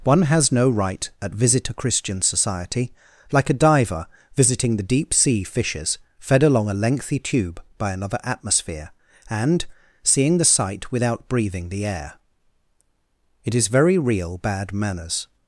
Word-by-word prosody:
One 140 +8 +5
has 160 -4 +4
no 125 0 +3
right 100 -6 -3
at - - -7
visit 125 +3 +2
a - - -8
Christian 110 -6 -2
society 95 +7 0 0.4
like 140 -1 +2
a - - +4
diver 130 - +2 0.3
visiting 125 -4 +3
the 105 - -5
deep 130 - -1
sea 115 -9 +4
fishes 90 - -3 0.2
fed 135 +1 +2
along 120 -9 +3
a - - -3
lengthy 120 +7 -2
tube 95 - -3 0.2
by 105 -3 -4
another 95 +1 -6
atmosphere, 75 -2 -2 0.4
and 140 +11 -1 0.4
seeing 145 +6 +4
the 165 - +2
sight 100 -8 +3
without 120 -2 -2
breathing 100 -8 -3
the 100 +2 -6
air. 90 -9 -8 1.2
It 115 - -4
is 115 -4 +3
very 155 - +4
real 100 - -2
bad 100 +1 -6
manners. 95 -5 -5
115 Hz, 150 wpm, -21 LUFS, 95-135 Hz, 1.2 s, One